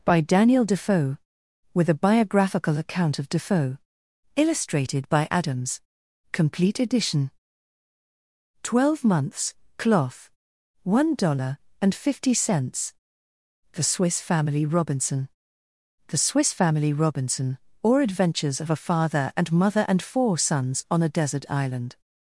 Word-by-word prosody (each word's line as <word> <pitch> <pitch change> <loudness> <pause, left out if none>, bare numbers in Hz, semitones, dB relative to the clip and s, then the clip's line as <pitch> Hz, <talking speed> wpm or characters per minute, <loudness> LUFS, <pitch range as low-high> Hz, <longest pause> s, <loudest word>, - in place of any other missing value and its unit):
By 170 - +5
DANIEL 220 - +5
DEFOE. 175 -8 0 0.6
With 175 -3 +3
a 170 - +5
Biographical 195 -2 +2
Account 160 -2 -2
of 140 -2 -6
Defoe. 155 -6 -1 0.6
Illustrated 155 - 0
by 155 -1 +2
Adams. 135 -8 -2 0.5
Complete 180 - 0
Edition. 210 - 0 1.3
Twelve 280 +5 +2
months, 175 - 0 0.2
Cloth, 200 - 0 0.5
one 280 - +2
dollar 140 - -1 0.2
and 195 -1 +3
fifty 270 +2 -1
cents. 140 - 0 0.8
The - - -5
Swiss 175 +5 +2
Family 155 -4 0
Robinson. 145 -4 -1 0.8
The - - -5
Swiss 290 +1 +4
Family 155 -6 +1
Robinson; 135 -3 -1 0.2
or, 255 +6 +4
Adventures 170 - -1
of 160 - -7
a 160 - +2
Father 160 -4 -1
and 170 -2 -1
Mother 205 +5 +3
and 185 -2 +2
Four 245 -7 0
Sons 135 -4 0
on 170 0 +2
a 165 - +1
Desert 145 -3 -3
Island. 130 -3 -4
165 Hz, 120 wpm, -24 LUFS, 145-200 Hz, 1.3 s, By